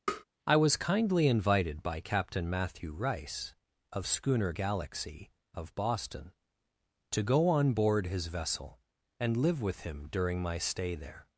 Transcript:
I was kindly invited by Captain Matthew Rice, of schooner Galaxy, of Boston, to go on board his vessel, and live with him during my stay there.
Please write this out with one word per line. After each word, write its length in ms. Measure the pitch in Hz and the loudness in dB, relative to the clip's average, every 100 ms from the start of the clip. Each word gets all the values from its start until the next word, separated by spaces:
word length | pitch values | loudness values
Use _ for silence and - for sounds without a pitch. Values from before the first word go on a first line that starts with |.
| - - - _ - | -6 -8 -12 _ 4
I 100 | 151 | 6
was 180 | 151 | 6
kindly 520 | - - 208 226 180 147 | 2 0 2 2 4 4
invited 560 | 117 98 101 85 78 | 4 4 4 2 -4
by 180 | 87 80 | -6 -6
Captain 480 | - 101 90 95 85 | -2 -2 0 -4 -2
Matthew 440 | 92 92 - 80 | -2 -2 -4 -10
Rice, 640 | 78 131 95 71 - - _ _ _ _ | -4 -4 -4 -8 -10 -12 _ _ _ _
of 140 | 101 - | -6 -4
schooner 460 | - 139 123 95 | -2 0 2 0
Galaxy, 800 | 90 98 101 - - 78 76 - _ _ | 0 -2 -2 -4 -8 -10 -12 -16 _ _
of 220 | - 80 | -10 -8
Boston, 560 | - 107 117 - 78 80 _ _ _ _ _ _ _ _ | -2 0 0 -4 -10 -12 _ _ _ _ _ _ _ _
to 120 | - | -2
go 260 | 104 139 175 | 2 4 4
on 240 | 156 143 | 4 4
board 340 | 110 107 107 92 | 4 4 4 0
his 200 | 92 82 | -2 -2
vessel, 520 | 85 80 - 69 - _ _ _ _ | -4 -4 -6 -8 -16 _ _ _ _
and 160 | 117 | -2
live 260 | 117 156 160 | 2 2 0
with 200 | 101 - | -2 -4
him 260 | 85 76 73 | -8 -8 -4
during 320 | 95 90 90 | 0 0 0
my 160 | 90 85 | -2 -2
stay 380 | - - 90 | -4 -4 -4
there. 320 | 82 69 - - | -4 -8 -16 -20